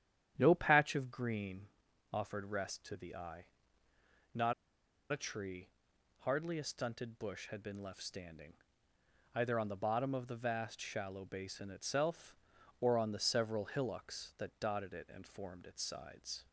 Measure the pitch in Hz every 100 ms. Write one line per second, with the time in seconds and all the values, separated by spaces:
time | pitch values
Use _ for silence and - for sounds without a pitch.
0 | _ _ _ - 127 180 - 151 147 147
1 | 127 117 120 107 98 92 101 _ _ _
2 | _ 104 104 104 98 101 95 - - 95
3 | 90 - 85 85 92 _ _ _ _ _
4 | _ _ _ 117 117 123 _ _ _ _
5 | _ 147 - 110 95 92 92 _ _ _
6 | _ _ - 143 165 165 139 - 123 113
7 | 120 113 107 95 - 107 107 101 98 92
8 | - 98 87 78 76 - _ _ _ _
9 | _ _ _ 117 120 117 104 98 107 113
10 | 135 135 123 117 120 113 110 - - 110
11 | 98 95 95 95 95 - 98 92 - 139
12 | 156 - - - _ - - _ 123 117
13 | 110 104 - 120 107 110 98 - 123 87
14 | - - - - 98 _ 110 104 95 87
15 | 73 101 90 - 95 90 90 - - 65
16 | 71 - - - -